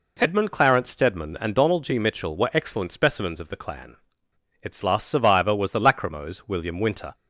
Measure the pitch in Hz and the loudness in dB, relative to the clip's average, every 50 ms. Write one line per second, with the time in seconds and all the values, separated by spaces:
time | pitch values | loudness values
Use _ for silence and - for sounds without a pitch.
0 | _ _ _ - - 165 175 208 214 208 - - 147 135 127 123 123 - - - | _ _ _ -2 -2 2 2 0 0 0 0 4 4 6 6 4 2 -2 0 2
1 | 139 123 95 85 78 76 78 - - 110 101 123 139 160 180 170 131 - 135 117 | 2 2 2 -2 -8 -8 -8 -6 -6 0 2 4 4 4 2 0 -2 -4 -2 0
2 | 107 110 - - - 82 78 85 113 - - 156 - - - 110 92 87 - - | 0 -2 -2 -2 -6 -6 -2 -2 -2 0 0 -2 -2 -2 -4 -4 -4 -4 -2 0
3 | - 147 - - 104 87 82 78 82 - - _ - - 76 65 64 60 60 _ | 0 0 0 -2 -6 -6 -6 -8 -10 -12 -12 _ -10 -12 -12 -12 -16 -20 -20 _
4 | _ _ _ _ _ _ _ _ _ _ _ _ - 104 - - - 95 92 107 | _ _ _ _ _ _ _ _ _ _ _ _ -12 -8 -8 -2 0 2 2 2
5 | - - - 139 117 107 98 92 - 104 104 101 101 95 - 110 107 131 127 - | 0 0 0 4 4 6 6 6 4 2 0 0 0 -2 -2 2 2 2 2 2
6 | - 87 78 76 71 78 98 - - - 98 87 82 87 85 90 107 113 101 - | -6 -6 -6 -8 -10 -10 -10 -10 -6 -4 -4 -4 -4 -4 -4 -2 -2 -2 -2 -4
7 | - 73 - _ _ | -12 -14 -16 _ _